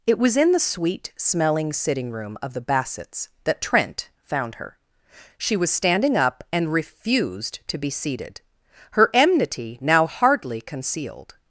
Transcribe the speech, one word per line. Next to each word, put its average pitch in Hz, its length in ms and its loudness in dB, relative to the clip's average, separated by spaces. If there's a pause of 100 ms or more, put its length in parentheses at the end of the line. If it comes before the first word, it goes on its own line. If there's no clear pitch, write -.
It 226 100 4
was 233 180 2
in 311 160 6
the 359 80 4
sweet - 560 -4
smelling 156 580 0
sitting 131 380 -4
room 107 300 -8
of 123 120 -8
the 120 80 -6
Bassetts - 680 -4 (140)
that - 180 -2
Trent - 480 -2 (140)
found 123 320 -4
her. - 220 -14 (600)
She - 180 -2
was 175 160 0
standing 202 460 2
up 131 340 0
and 170 220 -2
refused 160 920 -2
to - 100 -8
be 143 120 -4
seated. - 520 -8 (500)
Her 220 220 6
enmity 240 640 2
now 160 280 4
hardly 190 520 2
concealed. 131 760 -10 (160)